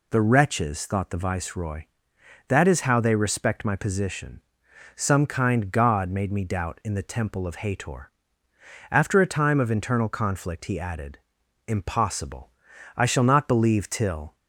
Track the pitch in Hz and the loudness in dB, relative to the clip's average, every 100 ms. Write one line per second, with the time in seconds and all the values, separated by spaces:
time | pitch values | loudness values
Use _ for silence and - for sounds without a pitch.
0 | _ 113 107 131 147 - 76 73 - 101 | _ 2 6 6 4 0 -4 -6 -4 -4
1 | 90 87 92 92 - 92 82 78 - _ | -4 -4 -4 -4 -6 -8 -8 -8 -14 _
2 | _ _ - - _ 131 180 175 131 120 | _ _ -20 -20 _ 4 4 2 2 2
3 | 113 107 104 - 117 104 110 98 107 95 | 4 2 0 0 -2 -2 -4 -2 -4 -2
4 | 98 - 64 64 _ _ _ - - - | -4 -6 -14 -18 _ _ _ -20 -20 -8
5 | - 143 147 - 127 120 95 113 120 104 | 2 2 2 0 2 2 0 2 4 2
6 | 92 98 98 101 90 92 85 - 110 98 | -2 -4 -2 -4 -4 -4 -4 -6 -6 -6
7 | - - 107 95 90 - 107 95 - 64 | -4 -6 -4 -4 -6 -6 -6 -6 -10 -12
8 | - _ _ _ _ _ - - - 123 | -16 _ _ _ _ _ -20 -20 0 2
9 | 156 196 180 151 147 143 117 110 - 123 | 4 4 4 2 2 2 2 -2 0 0
10 | 110 - 107 87 90 85 - 90 90 82 | 0 -2 -2 -2 -6 -8 -6 -6 -6 -8
11 | 71 - _ _ _ _ - 104 - - | -10 -16 _ _ _ _ -6 -4 -2 0
12 | 104 - 73 67 - _ _ - - - | 0 -2 -8 -12 -18 _ _ -20 -12 -2
13 | 120 - 123 143 - 120 113 107 - - | 0 4 4 4 4 2 4 2 0 -2
14 | 104 80 76 _ | -2 -2 -10 _